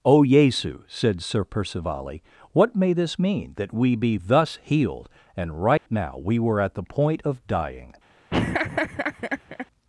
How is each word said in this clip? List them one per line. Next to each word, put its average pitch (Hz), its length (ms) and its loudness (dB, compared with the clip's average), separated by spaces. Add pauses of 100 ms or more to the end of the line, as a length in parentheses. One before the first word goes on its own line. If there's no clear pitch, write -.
O 147 220 8
Jesu, 131 600 4
said 101 340 -2
Sir 104 220 -2
Percivale, 80 760 -6 (320)
what 208 220 2
may 185 160 2
this 170 280 -2
mean, 180 380 -2
that 101 180 -6
we 123 220 2
be 113 200 0
thus 113 480 0
healed, 107 460 -2 (280)
and 82 260 -6
right 120 280 0
now 82 280 -4
we 95 200 -2
were 113 220 0
at 98 140 -2
the 92 100 -8
point 151 400 -2
of 139 240 -6
dying? 67 460 -6 (1900)